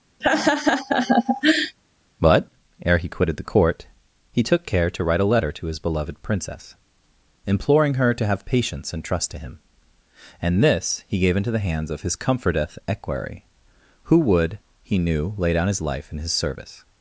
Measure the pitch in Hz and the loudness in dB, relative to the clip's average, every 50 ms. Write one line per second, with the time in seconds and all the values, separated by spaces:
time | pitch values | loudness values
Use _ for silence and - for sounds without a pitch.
0 | _ _ _ _ - 269 269 302 - 311 277 285 - 277 247 269 - - - - | _ _ _ _ 0 0 0 2 2 0 0 2 0 0 0 0 -2 -2 -2 -2
1 | 247 - 240 240 - - 247 - - 302 320 - - - _ _ _ _ _ _ | 2 2 2 2 2 0 -4 0 2 2 2 2 -2 -6 _ _ _ _ _ _
2 | _ _ _ _ 82 80 87 127 - _ _ _ _ _ _ _ - 87 87 85 | _ _ _ _ 4 6 6 6 2 _ _ _ _ _ _ _ 0 2 2 2
3 | 85 80 - - 92 82 78 - - - - 107 87 80 - - - - _ _ | 0 -4 -2 0 0 0 0 -6 -8 2 4 4 4 4 2 -2 -12 -20 _ _
4 | _ _ _ _ _ _ _ 123 113 - 175 175 _ - - 87 85 85 - - | _ _ _ _ _ _ _ -2 2 2 0 0 _ 0 0 2 2 0 0 -2
5 | 90 82 82 87 98 101 117 113 92 73 73 - - 80 80 76 - 85 80 78 | 0 0 2 2 2 2 2 2 0 -2 -6 -6 -6 -6 -6 -4 -4 -2 -2 -2
6 | 73 76 76 _ - - 110 95 - - - - - - - _ _ _ _ _ | -4 -6 -8 _ -6 -4 -4 -4 -4 -8 -14 -14 -18 -20 -20 _ _ _ _ _
7 | _ _ _ _ _ _ _ _ _ 95 98 101 - - 143 151 151 143 139 131 | _ _ _ _ _ _ _ _ _ -2 -2 0 2 2 4 4 4 2 0 2
8 | 131 120 120 - 117 104 101 95 - - 127 127 117 - - 71 71 - - 80 | 2 0 2 0 0 0 -2 -2 -2 -2 0 0 0 -2 -6 -8 -10 -8 -8 -8
9 | 78 - 92 85 - - - 73 69 64 - - _ _ _ _ _ _ _ _ | -4 -4 -4 -4 -4 -6 -8 -12 -12 -12 -14 -16 _ _ _ _ _ _ _ _
10 | _ _ _ _ - - - _ - 87 87 92 135 151 113 - - - - - | _ _ _ _ -20 -20 -12 _ 0 2 4 4 4 4 4 2 -2 -6 -8 -8
11 | - _ 113 92 92 90 87 98 98 117 110 110 101 92 80 78 78 76 78 73 | -6 _ -2 2 2 2 2 2 0 -2 -2 -2 -2 -2 -2 -2 -4 -4 -6 -6
12 | - 90 - - - - 131 127 - 92 78 80 73 - - - _ - 104 - | -4 -6 -6 -4 -2 -2 -2 0 0 0 0 0 -2 -4 -6 -12 _ -6 -6 -6
13 | - - 71 62 50 - - - _ _ _ _ _ _ _ _ _ _ _ _ | -4 -8 -6 -6 -6 -10 -12 -16 _ _ _ _ _ _ _ _ _ _ _ _
14 | _ - 156 170 156 117 92 85 82 82 104 - _ _ _ _ _ - 104 92 | _ 2 2 4 4 4 2 2 2 0 -4 -10 _ _ _ _ _ -4 -2 0
15 | 87 85 82 76 76 95 104 101 87 85 85 82 85 101 101 - 82 73 67 67 | 0 0 0 0 -2 -4 -4 -2 0 0 2 2 0 0 -2 -2 -4 -4 -4 -6
16 | - - 80 76 78 82 - - - 76 65 - - - - - _ _ _ _ | -8 -10 -10 -8 -6 -4 -4 -2 -4 -4 -6 -8 -14 -18 -20 -20 _ _ _ _